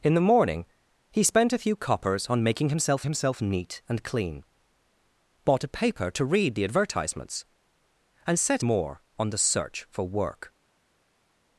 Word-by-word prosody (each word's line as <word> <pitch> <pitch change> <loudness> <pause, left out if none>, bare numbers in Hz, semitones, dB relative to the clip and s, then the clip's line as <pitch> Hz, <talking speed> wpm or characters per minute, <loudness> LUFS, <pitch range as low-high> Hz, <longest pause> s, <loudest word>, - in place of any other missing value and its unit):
In 150 +2 +5
the 170 +2 +4
morning 220 - +4 0.5
he 215 - +2
spent 225 +4 +5
a 245 - +1
few 215 -1 0
coppers 95 - -1
on 120 -1 +1
making 115 +7 +1
himself 140 -3 +1
himself 140 -4 -1
neat 95 -4 -3
and 115 -2 -3
clean, 85 - -4 1.0
bought 140 0 +4
a - - -7
paper 230 - -2
to 140 - -1
read 185 - +2
the 100 - 0
advertisements, 195 - -2 0.8
and 170 0 +2
set 275 +8 +3
more 80 - -1 0.2
on 110 -1 -1
the 105 - -6
search 90 - +2
for 95 - -5
work. 100 +1 -5
135 Hz, 155 wpm, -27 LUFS, -, 1.0 s, In